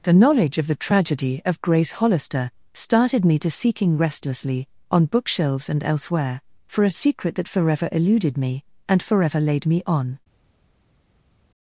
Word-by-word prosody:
The 175 Hz, -1 st, +2 dB
knowledge 205 Hz, -, +5 dB
of 160 Hz, -, -1 dB
the 155 Hz, -2 st, -3 dB
tragedy 155 Hz, -7 st, 0 dB
of 180 Hz, -3 st, -2 dB
Grace 165 Hz, -2 st, +2 dB
Hollister 150 Hz, -, -1 dB, 0.2 s
started 240 Hz, 0 st, +2 dB
me 165 Hz, -4 st, +4 dB
to 165 Hz, +2 st, -2 dB
seeking 190 Hz, -4 st, +1 dB
restlessly, 135 Hz, -4 st, -2 dB, 0.2 s
on 175 Hz, -2 st, +4 dB
bookshelves 150 Hz, -, 0 dB
and 150 Hz, 0 st, -2 dB
elsewhere, 145 Hz, -3 st, -2 dB, 0.3 s
for 210 Hz, -, 0 dB
a 200 Hz, -, +3 dB
secret 195 Hz, -, +1 dB
that 180 Hz, -1 st, -5 dB
forever 165 Hz, -3 st, -1 dB
eluded 170 Hz, -, +1 dB
me, 130 Hz, 0 st, -4 dB, 0.2 s
and 190 Hz, -2 st, +2 dB
forever 170 Hz, -8 st, 0 dB
laid 150 Hz, -1 st, -1 dB
me 165 Hz, +3 st, +1 dB
on. 135 Hz, -6 st, -3 dB
165 Hz, 150 wpm, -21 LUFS, 145-190 Hz, 0.3 s, knowledge